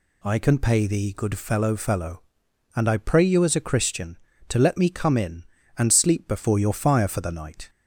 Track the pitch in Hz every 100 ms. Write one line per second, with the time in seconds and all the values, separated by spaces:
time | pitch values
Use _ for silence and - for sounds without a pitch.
0 | _ _ 101 110 - 143 117 113 104 104
1 | 101 95 104 101 - 107 110 107 - 98
2 | 82 82 _ _ _ _ _ - 113 110
3 | - 156 185 180 175 156 - 127 - -
4 | 85 87 _ _ - 117 143 - 180 -
5 | 160 127 90 85 - _ _ - 117 -
6 | 170 165 - 101 - 104 104 - 147 135
7 | 98 - 85 82 80 - - _